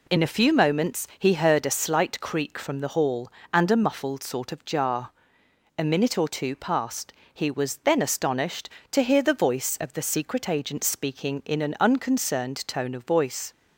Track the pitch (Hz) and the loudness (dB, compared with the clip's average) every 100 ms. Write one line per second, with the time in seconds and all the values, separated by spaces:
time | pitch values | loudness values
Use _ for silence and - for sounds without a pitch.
0 | _ 180 160 - 247 311 156 147 175 151 | _ 0 2 2 4 6 4 4 -2 -4
1 | - - 190 165 160 151 143 - - 156 | -10 0 2 4 4 4 2 -4 0 0
2 | - - - 160 143 - - 139 139 170 | 0 -4 -4 -4 -4 -8 -8 -6 -2 0
3 | 147 120 123 - - 170 175 226 202 - | 0 0 -8 -16 0 2 4 4 2 -2
4 | 135 135 - 127 127 156 - 156 131 123 | -6 -6 -6 -6 -6 -10 -4 0 0 -2
5 | 120 _ _ _ _ _ _ - 156 165 | -6 _ _ _ _ _ _ -4 0 2
6 | 247 - 156 - 135 139 - 160 117 - | 2 2 -2 -2 -6 -6 -4 -4 -4 -10
7 | - _ _ - 151 139 139 - - 311 | -14 _ _ -4 -2 0 -4 0 2 2
8 | 143 - 151 127 156 - - - _ - | 2 0 -2 -2 -4 -6 -14 -20 _ 0
9 | 247 277 277 285 143 127 - - 151 - | 4 4 4 2 2 0 -4 -6 -6 -6
10 | - 156 151 254 - 151 143 147 - - | -2 -4 -2 -6 -2 -2 -2 -4 -4 -2
11 | 139 - 143 139 - 151 151 147 208 262 | -6 -4 -6 -6 -4 -2 -2 2 2 2
12 | - 262 - 135 123 135 - 135 127 127 | 2 -2 0 -2 -2 -6 -6 -6 -6 -6
13 | 120 165 135 - - _ _ | 0 2 2 -4 -12 _ _